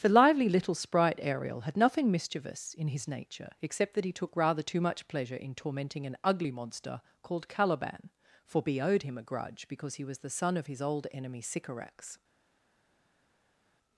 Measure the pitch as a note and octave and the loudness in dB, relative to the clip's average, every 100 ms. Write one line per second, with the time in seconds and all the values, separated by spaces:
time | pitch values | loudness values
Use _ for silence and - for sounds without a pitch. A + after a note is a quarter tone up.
0 | G#3 A3 C#4 D4 A#3 F3+ F3+ E3 - F3 | 8 10 10 8 4 4 2 -4 2 4
1 | E3+ - C#3+ C3+ C3 A#2+ D3+ F#3+ A#3+ - | 4 2 -2 -2 -4 -4 -4 4 4 6
2 | B3+ F3 - D#3 C3 - - - D#3 B2 | 2 2 -2 -8 -8 -12 -14 -4 -2 -2
3 | B2+ C3 - - - - D#3 - G3+ G#3+ | -6 -8 -10 -14 -14 -8 -8 0 0 0
4 | F#3 - G#3+ F3 D#3+ D#3 D3+ F3 F3 - | -4 -4 -4 2 2 2 0 0 0 0
5 | - D3+ B2 B2+ C3+ B2+ D#3 C#3 C#3 D#3 | -6 -6 -4 -8 -8 -6 -4 -4 -6 -6
6 | C#3 C3 F#3+ F#3 D#3 B2 A#2 - C3 B2+ | -8 -2 0 0 -2 -4 -10 -10 -8 -10
7 | _ _ - F3 - - G3 D3 - - | _ _ -8 -6 -6 0 2 2 -2 -6
8 | - _ _ _ _ D#3+ D3 C3+ D3+ G3+ | -20 _ _ _ _ 0 2 0 2 2
9 | C#3+ B2 A2+ B2+ - A2+ - C#3 C#3+ - | 0 -8 -6 -6 -6 -12 -12 -10 -8 -8
10 | C#3 C3+ C#3+ - F3 F3+ D3 B2 C#3+ D3+ | -8 -8 -8 -2 0 0 -4 -4 -2 -2
11 | - C#3 C3 B2 - B2 - A#2+ - - | -4 -8 -8 -10 -8 -8 -6 -10 -10 -16
12 | - - _ _ _ _ _ _ _ _ | -18 -18 _ _ _ _ _ _ _ _
13 | _ _ _ _ _ _ _ _ _ | _ _ _ _ _ _ _ _ _